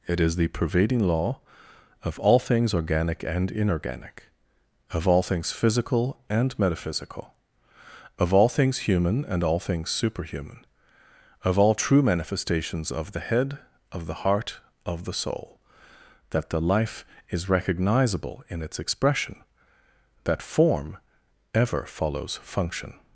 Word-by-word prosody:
It 85 Hz, 0 st, 0 dB
is 80 Hz, -1 st, +3 dB
the 85 Hz, -2 st, +2 dB
pervading 105 Hz, +6 st, +2 dB
law 85 Hz, -1 st, 0 dB, 0.6 s
of -, -, -5 dB
all 125 Hz, -, +7 dB
things 115 Hz, -3 st, +1 dB
organic 80 Hz, -1 st, 0 dB
and 90 Hz, +3 st, -1 dB
inorganic, 85 Hz, -, -3 dB, 0.7 s
of 80 Hz, +1 st, -2 dB
all 90 Hz, 0 st, +7 dB
things 90 Hz, -2 st, -2 dB
physical 120 Hz, +3 st, +1 dB
and 120 Hz, +5 st, 0 dB
metaphysical, 95 Hz, -5 st, -3 dB, 0.8 s
of 90 Hz, +1 st, +1 dB
all 100 Hz, +4 st, +8 dB
things 130 Hz, +1 st, +2 dB
human 95 Hz, +6 st, +1 dB
and 90 Hz, -4 st, -2 dB
all 85 Hz, +1 st, +2 dB
things 90 Hz, -2 st, -3 dB
superhuman, 110 Hz, -2 st, -4 dB, 0.8 s
of 95 Hz, +1 st, +2 dB
all 105 Hz, +2 st, +7 dB
true 140 Hz, +6 st, +5 dB
manifestations 85 Hz, -, -1 dB
of 80 Hz, +4 st, -5 dB
the -, -, -5 dB
head, 135 Hz, +5 st, -1 dB, 0.3 s
of 85 Hz, -3 st, -8 dB
the 80 Hz, +1 st, -8 dB
heart, 100 Hz, +3 st, 0 dB, 0.3 s
of 85 Hz, 0 st, -5 dB
the -, -, -6 dB
soul, -, -, -5 dB, 0.7 s
that -, -, -2 dB
the 80 Hz, -, -1 dB
life 100 Hz, +6 st, 0 dB, 0.2 s
is 90 Hz, +2 st, -4 dB
recognizable 95 Hz, +4 st, +1 dB
in 85 Hz, -2 st, -6 dB
its 80 Hz, -, -8 dB
expression, -, -, 0 dB, 0.8 s
that -, -, 0 dB
form 75 Hz, +2 st, +2 dB, 0.6 s
ever 120 Hz, +2 st, +1 dB
follows -, -, -4 dB
function. 90 Hz, -4 st, -5 dB
95 Hz, 130 wpm, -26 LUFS, 85-115 Hz, 0.8 s, all